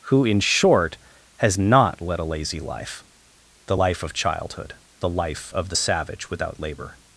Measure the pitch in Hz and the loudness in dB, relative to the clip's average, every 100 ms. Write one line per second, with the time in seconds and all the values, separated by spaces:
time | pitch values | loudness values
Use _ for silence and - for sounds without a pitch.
0 | - 135 120 101 - - 196 120 82 - | 4 4 6 2 2 4 6 6 4 -4
1 | - - _ - 117 95 98 131 107 - | -20 -20 _ -2 0 2 4 6 4 0
2 | 85 87 80 80 76 82 69 57 62 - | -4 -4 -2 -4 -6 -6 -8 -10 -10 -14
3 | - _ _ _ _ _ - 95 92 87 | -18 _ _ _ _ _ -4 2 2 0
4 | 80 - 92 80 78 - - - _ _ | -6 -2 -2 -2 -8 -12 -14 -16 _ _
5 | 92 87 85 73 - 95 90 85 - 85 | -4 -2 -4 -6 -6 -6 -4 -4 -2 -2
6 | 76 - - 85 82 - 78 71 64 - | -4 -10 -10 -6 -6 -6 -10 -8 -14 -18
7 | _ | _